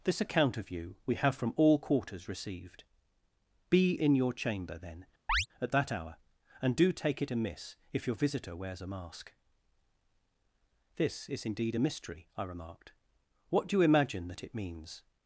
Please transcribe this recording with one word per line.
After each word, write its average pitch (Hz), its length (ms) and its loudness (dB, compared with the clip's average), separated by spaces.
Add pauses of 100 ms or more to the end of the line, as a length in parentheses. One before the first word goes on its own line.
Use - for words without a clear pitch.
This - 180 0
account 156 360 2
of 107 140 -8
you 85 340 -8
we 120 100 2
have 135 200 2
from 117 200 -4
all 156 220 8
quarters 120 500 -2
received. - 560 -10 (840)
Be 180 240 6
in 147 220 6
your 127 180 4
chamber, 92 440 -4
then, 85 280 -12 (560)
at 123 100 -2
that 139 220 0
hour, 82 260 -6 (440)
and 131 140 2
do 175 160 6
take 151 300 -2
it 143 80 -4
amiss 113 460 -4 (160)
if - 160 -4
your 120 80 -2
visitor 131 400 -2
wears 92 260 -8
a 90 60 -8
mask." 92 460 -10 (1600)
"This - 340 -2
is 139 160 -8
indeed 113 300 -2
a 113 40 0
mystery," 113 580 -4
I 107 80 -4
remarked. 87 500 -12 (560)
"What 190 180 0
do 202 80 0
you 190 60 4
imagine 143 460 4
that 90 160 -10
it - 100 -14
means?" 85 480 -8 (240)